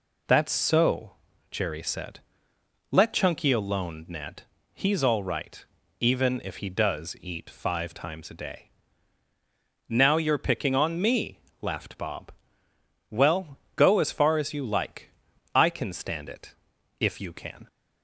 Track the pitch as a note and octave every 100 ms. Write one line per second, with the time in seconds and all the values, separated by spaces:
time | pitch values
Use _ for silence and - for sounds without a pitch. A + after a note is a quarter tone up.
0 | _ _ - C3+ D3+ - - D#3 D#3+ E2
1 | G2+ _ _ _ _ - F2+ D#2 - E2
2 | F2 - _ _ _ _ _ _ _ D3
3 | A3 - F#3 E3 C#3+ A#2+ G2 G2 F2+ D#2+
4 | E2+ D#2+ D2 - - _ _ - F#3+ F#3+
5 | C3+ A2 F#2+ D#2 - - - _ _ _
6 | A#2+ B2+ B2+ B2+ F#2+ - G2+ F#2 G#2 D#2
7 | E2 - F2+ E2+ - - F#2 F2 E2+ -
8 | E2 D#2+ - E2+ D2 C#2 _ _ _ _
9 | _ _ _ _ _ _ _ _ _ A#2
10 | C3+ D#3+ D#3 D3 - A#2+ C3+ C3 D#3 E3+
11 | G#3 B3 E2+ - _ _ G2 D#2 - -
12 | D#2 D2 - - _ _ _ _ _ _
13 | _ G#2+ C#3+ F3+ D#3+ C3+ _ - D#3 G3+
14 | D#3 - D3+ D#3 C#3+ D3 B2+ G2+ D#2 -
15 | - _ _ _ _ C3 E3 E3+ A2 F2
16 | - D#2 C#2+ - - _ _ _ _ _
17 | G#2+ - F#2+ - E2+ - G#2+ _ _ _